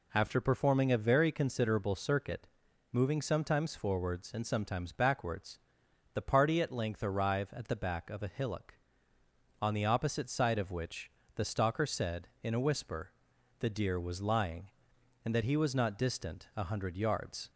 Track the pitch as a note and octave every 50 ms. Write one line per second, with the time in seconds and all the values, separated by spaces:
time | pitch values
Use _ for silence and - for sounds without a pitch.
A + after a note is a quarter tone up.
0 | _ _ - G#2+ G#2+ - - B2+ - - B2 - - C#3+ C3+ C3+ C3+ C3 B2+ A2+
1 | G#2+ A#2 A#2+ D3 E3 D#3+ - - D3 B2+ - - B2 A2 A2 G#2+ F#2+ G#2 G2 -
2 | - - C#3+ C#3 - - F2+ - - - _ _ _ _ _ _ _ _ - A#2+
3 | B2 C3 D3+ D3+ - - D#3 D#3 D#3 - D#3 D3 D#3+ E3 - - - G2+ F#2+ F#2
4 | F2+ F2+ F2+ F2 - - - A2+ A#2 - C3+ A2 G#2 - G2+ F2+ F2 E2+ - -
5 | B2 C3 C#3 - - F2 E2 F2 - - - _ _ _ _ _ _ _ _ _
6 | _ _ _ A2+ - - - C3+ C#3+ D3+ D#3+ E3+ E3 - B2+ A#2+ A2 A2 G2+ -
7 | - G2+ F#2+ G2 G2 G2 G2 G2 G2+ - - A#2+ A2+ - A#2+ G#2 - F#2 F2 E2+
8 | - - G#2 G2 G#2 F#2+ - - C#3 A#2+ F2+ - - - - _ _ _ _ _
9 | _ _ _ _ _ _ _ _ _ _ _ _ G#2+ G#2+ G#2 G#2 G#2 G#2+ A#2 B2+
10 | - D3 - - - - - - B2+ A#2 A#2 G#2 F#2+ F#2+ F#2+ E2+ E2 - - -
11 | - - _ _ _ _ _ - G#2 - - - A2+ A2 - - D3+ - - -
12 | G2+ F2 E2+ F2 E2 - _ _ - A2+ A2+ A#2+ C3 D3+ C#3+ - - - E2 D#2+
13 | E2 - _ _ _ _ _ _ _ _ _ _ - A#2 G2+ G#2+ G#2 F#2+ F#2 F2+
14 | F2 F2 F2 F#2 G2+ G#2 A2 A2+ G2+ E2+ E2 E2+ F#2 - _ _ _ _ _ _
15 | _ _ _ _ _ A#2 A2+ A#2 A2 B2 C#3+ D3+ D#3 C#3+ B2+ C3 A#2+ A2 G2+ G2+
16 | B2+ B2+ - - - E2+ E2+ - - - _ - G2 E2 A2 G2+ F#2 F#2 E2 F#2+
17 | G#2+ A2 G2+ - - - - - - - _